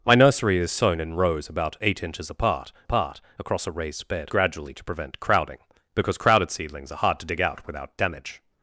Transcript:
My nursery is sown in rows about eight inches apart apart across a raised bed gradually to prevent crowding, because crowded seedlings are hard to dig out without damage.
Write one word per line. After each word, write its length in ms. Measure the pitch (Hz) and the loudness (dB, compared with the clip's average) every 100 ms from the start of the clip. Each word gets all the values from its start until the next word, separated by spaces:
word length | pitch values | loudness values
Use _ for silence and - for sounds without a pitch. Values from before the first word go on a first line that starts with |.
My 120 | - | 6
nursery 420 | 120 135 - 110 90 | 8 8 6 2 2
is 140 | 87 | 0
sown 280 | - 107 82 | 2 2 2
in 140 | 80 | -4
rows 340 | 82 90 78 - | 0 2 0 -4
about 300 | 80 80 - | -4 -4 -2
eight 220 | 107 92 | -2 -2
inches 300 | 85 78 80 | -8 -8 -12
apart 400 | - 113 73 67 _ | -2 -2 -2 -8 _
apart 380 | - 117 73 - _ - | -4 -2 -2 -8 _ -14
across 280 | - 92 - | -6 -4 -4
a 40 | |
raised 380 | 82 78 76 - | -6 -8 -10 -8
bed 220 | 90 76 | -8 -2
gradually 440 | 101 92 78 73 | 2 2 0 -12
to 100 | - | -12
prevent 360 | - 80 71 - | -10 -8 -8 -8
crowding, 400 | - 98 76 65 _ _ _ | 2 2 2 -10 _ _ _
because 240 | - 101 - | -2 -2 2
crowded 320 | 120 110 85 | 4 6 4
seedlings 420 | - 78 73 69 | -6 -10 -12 -12
are 60 | 73 | -2
hard 220 | 101 80 | 0 0
to 80 | 85 | -4
dig 140 | 82 | -2
out 260 | 87 - - | -2 -4 -12
without 280 | 76 67 | -12 -12
damage. 460 | - 95 80 - - _ _ | -4 -4 -4 -14 -18 _ _